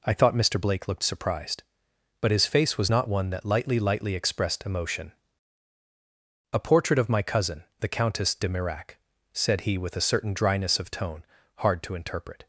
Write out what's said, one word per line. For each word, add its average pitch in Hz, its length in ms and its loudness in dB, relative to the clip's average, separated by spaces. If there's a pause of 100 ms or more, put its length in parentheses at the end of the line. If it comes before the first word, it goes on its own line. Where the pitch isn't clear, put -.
I 113 100 2
thought 117 220 6
Mister 113 220 2
Blake 98 300 0
looked - 160 -4
surprised, - 580 -4 (600)
but 110 100 2
his 107 160 2
face 151 280 2
was 101 140 0
not 113 220 2
one 95 240 0
that 92 160 -6
lightly 117 320 2
lightly 101 360 0
expressed - 520 -2
emotion. 85 460 -4 (1400)
"A 113 60 0
portrait 156 400 4
of 113 100 2
my 107 140 2
cousin 82 420 -2 (140)
the 107 100 -4
Countess 113 460 -2
De 98 140 -2
Mirac," 90 480 -4 (360)
said - 280 0
he 98 180 0
with 90 160 -6
a - 140 -2
certain 107 260 0
dryness 98 460 2
of - 100 -10
tone 80 340 -6 (340)
hard 92 260 2
to 95 100 -8
interpret. - 540 -8